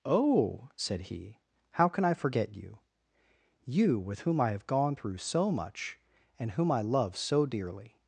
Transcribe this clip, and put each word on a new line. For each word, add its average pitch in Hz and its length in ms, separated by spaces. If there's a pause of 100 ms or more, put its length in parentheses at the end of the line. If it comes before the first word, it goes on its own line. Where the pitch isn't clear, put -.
"Oh!" 139 680
said 92 260
he, 95 380 (320)
"how 170 160
can 185 160
I 175 100
forget 117 420
you; 95 240 (840)
you 143 340
with 98 220
whom 165 200
I 117 100
have 101 160
gone 139 280
through 101 260
so 180 320
much, - 480 (400)
and 113 140
whom 170 180
I 123 120
love 110 340
so 147 300
dearly?" 101 500 (120)